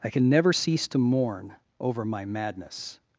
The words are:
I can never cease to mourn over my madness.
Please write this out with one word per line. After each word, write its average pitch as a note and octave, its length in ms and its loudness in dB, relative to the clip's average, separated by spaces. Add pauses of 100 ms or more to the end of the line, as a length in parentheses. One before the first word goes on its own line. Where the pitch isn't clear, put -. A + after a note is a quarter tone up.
I A2+ 60 -4
can B2+ 200 4
never E3 240 6
cease E3 380 0
to - 80 -2
mourn A#2+ 580 0 (240)
over A#2 260 -2
my G#2 200 -4
madness. G#2 720 -8 (180)